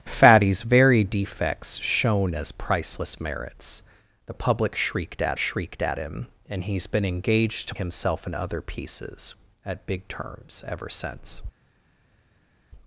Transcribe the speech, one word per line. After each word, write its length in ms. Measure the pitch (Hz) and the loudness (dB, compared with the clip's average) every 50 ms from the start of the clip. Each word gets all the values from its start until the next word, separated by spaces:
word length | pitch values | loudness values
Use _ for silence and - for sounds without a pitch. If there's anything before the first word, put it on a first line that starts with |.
| _ | _
Fatty's 580 | - - - 139 123 113 110 104 98 95 - - | -10 2 8 10 10 10 10 8 4 2 0 2
very 400 | 117 123 127 131 135 127 113 104 | 4 6 6 8 8 6 4 4
defects 720 | 95 104 101 101 - - - 87 76 - - - - - | 2 0 -2 -2 -4 -4 -4 -4 -4 -4 -4 -4 -4 -4
shone 560 | - - - - - - 120 107 101 98 92 82 | -2 -2 -2 0 2 2 2 2 2 2 0 -2
as 180 | 76 76 - | -2 -4 -4
priceless 680 | - - - - 101 87 82 - - - 87 - - - | -6 -6 -2 0 0 0 2 0 0 0 0 -2 -2 -2
merits. 640 | 80 78 69 - 62 - - - - - - - - - - _ _ _ _ _ _ | -2 -6 -6 -6 -8 -10 -10 -6 -4 -4 -4 -6 -8 -14 -20 _ _ _ _ _ _
The 80 | - - | -14 -12
public 420 | - - 127 113 113 110 104 - | -2 0 0 2 2 0 -2 0
shrieked 460 | - - - - 98 80 - - - | -2 -4 -2 -2 -4 -6 -6 -4 -2
at 180 | 82 76 69 | -2 -2 0
shrieked 460 | 67 - - - - 87 - - - | -2 -4 -4 -4 -6 -6 -6 -6 -4
at 180 | 82 78 71 - | -2 -2 -2 -4
him, 300 | 78 76 - - - - _ _ _ - | -6 -8 -6 -8 -8 -10 _ _ _ -8
and 160 | 101 92 87 | -6 -6 -4
he's 220 | 98 98 92 - | -2 -2 -2 -2
been 180 | - - 107 101 | 0 0 0 0
engaged 640 | 95 90 90 - 117 110 110 113 110 - - - - | 0 -2 -2 0 2 2 2 2 0 -2 -6 -8 -8
to 60 | |
himself 540 | - - 95 90 - - - 95 82 - - | -6 -6 -4 0 0 0 2 2 -2 -2 -4
in 80 | 90 80 | -8 -6
other 280 | - 90 87 87 80 | -4 -4 -4 -4 -6
pieces, 720 | - - - - 69 - - - - - - - - - - _ _ _ _ _ _ | -6 -8 -8 -6 -4 -4 -4 -4 -6 -10 -8 -4 -6 -6 -6 _ _ _ _ _ _
at 220 | 98 92 - _ | -8 -8 -8 _
big 220 | - 95 92 - - | -6 -6 -6 -6 -12
terms, 560 | - - - - - - - - - - - - | -10 -10 -10 -10 -10 -16 -14 -10 -10 -8 -6 -6
ever 220 | - 80 - - | -8 -8 -4 -4
since. 520 | - - - 76 - - - - - - - - _ _ _ _ _ _ _ _ _ _ _ _ _ _ _ _ _ _ _ _ _ _ _ _ - - - | -4 -2 -2 -4 -8 -8 -4 -2 -2 -2 -2 -6 _ _ _ _ _ _ _ _ _ _ _ _ _ _ _ _ _ _ _ _ _ _ _ _ -20 -20 -20